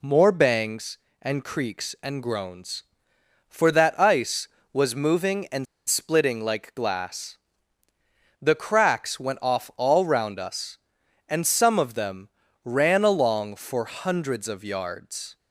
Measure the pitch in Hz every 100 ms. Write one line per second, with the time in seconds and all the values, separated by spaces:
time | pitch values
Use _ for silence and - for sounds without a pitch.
0 | 139 143 196 180 139 113 110 110 - -
1 | _ _ 131 143 - - 123 98 - -
2 | 139 139 120 107 92 90 92 - _ _
3 | _ _ _ _ _ - 165 156 160 -
4 | 202 156 110 - - _ _ 131 135 120
5 | 151 170 190 196 - 135 131 _ - -
6 | - 160 143 113 110 110 - - 110 92
7 | 90 - - - _ _ _ _ _ _
8 | _ _ _ _ 139 151 - 214 202 117
9 | - - 131 131 131 123 - - 127 165
10 | 180 131 107 98 92 - - - _ _
11 | _ _ _ 156 165 - 233 214 131 113
12 | 101 95 98 _ _ _ 120 127 156 196
13 | 208 190 120 107 104 101 - 127 113 -
14 | 185 180 139 120 104 98 104 95 90 90
15 | - - - - _